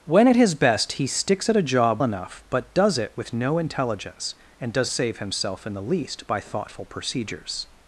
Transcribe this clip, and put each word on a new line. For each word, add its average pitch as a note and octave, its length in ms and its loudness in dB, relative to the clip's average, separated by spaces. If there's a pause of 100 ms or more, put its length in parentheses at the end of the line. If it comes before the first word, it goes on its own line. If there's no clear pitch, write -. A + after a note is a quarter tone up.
When G3+ 220 6
at B3+ 80 8
his A3+ 200 6
best A#2+ 380 2
he C#3+ 120 -2
sticks - 420 0
at A3+ 80 2
a G#3 60 6
job B2 420 2
enough, G2+ 480 -4
but B2+ 240 -4
does F#3 240 2
it G#2+ 180 -6
with - 160 -8
no B2+ 240 0
intelligence B2+ 760 -4 (260)
and A#2 140 -6
does B2+ 180 0
save A#2 300 -2
himself G2+ 480 -6
in G#2 60 -6
the G2 80 -8
least C#3 440 -4
by G#2+ 140 -2
thoughtful - 460 -10
procedures. - 840 -8 (200)